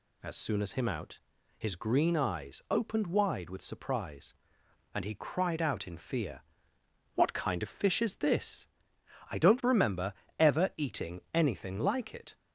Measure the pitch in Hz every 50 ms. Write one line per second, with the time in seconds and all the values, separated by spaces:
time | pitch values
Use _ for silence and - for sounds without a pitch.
0 | _ _ _ _ - 85 - - - - 107 104 104 95 - 131 123 113 85 78
1 | 87 - - - _ _ _ _ _ _ _ _ - 107 90 - - 110 120 139
2 | 156 170 170 156 139 110 90 78 71 69 - - _ _ 202 240 220 - - 220
3 | 208 170 170 208 202 190 135 101 87 82 92 95 - - 147 - - - 135 117
4 | 95 80 73 69 - - - _ _ _ _ _ _ _ _ _ _ _ _ 104
5 | 98 104 107 _ - - - 180 185 175 165 160 165 151 120 98 - 90 85 80
6 | - - - 123 104 80 67 - _ _ _ _ _ _ _ _ _ _ _ _
7 | _ _ _ - - - - - - 104 - 110 107 - - - - 196 - -
8 | 233 214 - _ - 302 233 - - - - - - _ _ _ _ _ _ _
9 | _ _ - - - - - 98 - 180 240 254 - 247 254 214 139 110 95 87
10 | 90 101 - - _ _ _ - 160 151 123 147 180 - - - 151 120 - -
11 | 90 85 87 90 _ _ - 165 165 139 98 - - 95 95 98 120 180 233 262
12 | 226 - - - - - - _ _ _